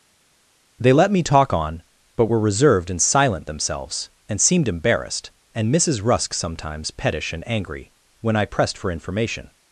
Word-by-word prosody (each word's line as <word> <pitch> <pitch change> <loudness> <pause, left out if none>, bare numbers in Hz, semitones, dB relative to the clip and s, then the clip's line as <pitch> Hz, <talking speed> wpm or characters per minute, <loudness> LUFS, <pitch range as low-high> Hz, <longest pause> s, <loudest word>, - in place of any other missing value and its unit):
They 130 +2 +6
let 180 +8 +5
me 185 -3 +3
talk 140 -2 +4
on, 80 +1 -3 0.3
but 115 - +3
were 115 0 +1
reserved 105 - +3
and 90 -3 -2
silent 140 -3 +3
themselves, 75 0 -5 0.2
and 105 -3 -5
seemed 180 -3 +5
embarrassed, 85 -2 -2 0.2
and 110 0 -2
Missus 165 - +2
Rusk 120 +4 0
sometimes 80 -3 -6
pettish - - -4
and 85 - -10
angry, 85 - -6 0.3
when 110 -1 -1
I 105 -2 +1
pressed - - -2
for 95 - -5
information. 95 +7 -5
110 Hz, 160 wpm, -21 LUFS, 85-135 Hz, 0.3 s, They